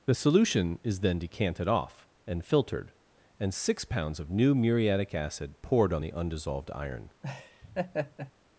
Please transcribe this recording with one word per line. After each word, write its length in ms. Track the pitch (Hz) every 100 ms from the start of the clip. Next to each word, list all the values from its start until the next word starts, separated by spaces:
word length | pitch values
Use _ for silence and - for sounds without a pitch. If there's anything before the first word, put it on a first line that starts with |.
The 100 | -
solution 640 | 127 147 175 226 110 87 85
is 180 | 117 95
then 180 | 98 87
decanted 480 | 82 - 98 87 90
off, 400 | 110 64 - _ _
and 180 | - 87
filtered, 520 | - 151 - 147 - _ _ _ _ _
and 140 | 98
six 320 | - - 220
pounds 340 | - - 76 78
of 100 | 78
new 260 | 98 131
muriatic 580 | 139 117 117 107 98 98
acid 480 | 85 73 - 73 -
poured 320 | - 123 98
on 100 | 80
the 120 | 78
undissolved 580 | - 85 80 76 69 -
iron. 400 | - 71 60 50 _ 135 135 - _ - - 180 156 143 - 139 _ _